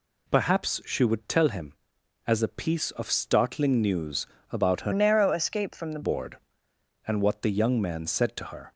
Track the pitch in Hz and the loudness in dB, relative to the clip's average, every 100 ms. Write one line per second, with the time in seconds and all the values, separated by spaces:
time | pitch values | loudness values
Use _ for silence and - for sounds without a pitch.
0 | _ _ _ 139 139 196 - - - - | _ _ _ 2 4 0 0 -8 -8 0
1 | 117 110 - 160 156 104 73 - _ _ | 2 2 2 2 2 0 -8 -16 _ _
2 | _ _ - 110 110 - - 165 - - | _ _ 0 0 0 -2 -2 -2 -4 -6
3 | 113 - - 117 123 - 143 123 107 90 | -4 -6 2 2 2 0 0 2 2 0
4 | 78 71 - - _ 110 95 92 104 101 | -2 -8 -10 -18 _ 0 0 2 0 0
5 | 208 214 196 156 - 208 208 - 160 156 | 2 4 2 0 -4 -4 -6 -8 -8 -4
6 | 147 71 64 - _ _ _ _ _ _ | -2 -2 -6 -14 _ _ _ _ _ _
7 | - 107 101 - 110 98 117 123 95 82 | -4 0 0 0 -2 2 2 2 0 -4
8 | 82 - 120 - - 76 - | -6 -2 -2 -2 -10 -12 -14